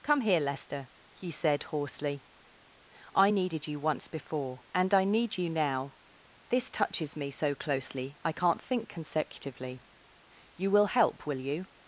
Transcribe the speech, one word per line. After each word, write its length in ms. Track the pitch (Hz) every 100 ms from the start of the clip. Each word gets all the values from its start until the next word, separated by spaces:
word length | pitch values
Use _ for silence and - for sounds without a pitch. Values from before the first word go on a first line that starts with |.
"Come 180 | - 294
here, 180 | 220 175
Lester," 500 | 139 143 - 143 135 - -
he 180 | - 180
said 320 | - 160 143
hoarsely. 640 | - 151 143 - 147 143 - - - - - - - - -
"I 160 | - 196
needed 380 | 208 185 160 -
you 120 | 147
once 280 | 151 160 -
before, 560 | 156 - 156 131 127 -
and 200 | 185 185
I 120 | 196
need 320 | 196 214 233 -
you 120 | 170
now. 460 | 160 147 131 139 - - - - - -
This 220 | 254 -
touches 460 | - - - 151 156
me 140 | 143
so 240 | - 147
closely 640 | 143 151 135 - 131 131 -
I 100 | 165
can't 280 | - 175 220
think 280 | - 247 -
consecutively. 920 | - 156 160 - - 139 - 127 127 - - - - - - -
You 160 | - 190
will 160 | 202 208
help, 380 | 254 151 -
will 140 | - 131
you?" 280 | 131 151 185 -